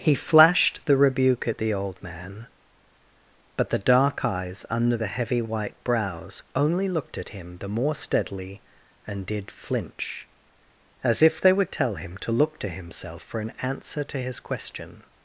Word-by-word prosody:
He 150 -3 +5
flashed 160 +5 +6
the 140 -2 +5
rebuke 130 -3 +3
at 115 - -2
the 110 -1 0
old 95 -1 -5
man, 95 +5 -11 1.1
but - - 0
the - - +1
dark 130 +6 +3
eyes 90 +1 -3
under 120 +1 +1
the 115 -2 -2
heavy 120 +3 -1
white 110 -2 -5
brows 105 -9 -2
only 175 +7 +2
looked 165 -7 -4
at - - -7
him 90 -4 -11
the 100 - -8
more 125 +9 0
steadily 95 -5 -2 0.4
and 100 -3 -6
did 105 -1 -5
flinch, - - -6 0.7
as 125 +4 +4
if 160 0 +5
they 185 - +8
would 195 -1 +1
tell 110 -6 0
him 85 +2 -9
to 115 - -5
look 155 +6 +1
to 105 - -3
himself 85 -1 -6
for 115 - -6
an 110 +1 -5
answer 135 +3 -3
to 140 -1 -6
his 125 -1 -3
question. - - -7
115 Hz, 170 wpm, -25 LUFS, 100-140 Hz, 1.1 s, they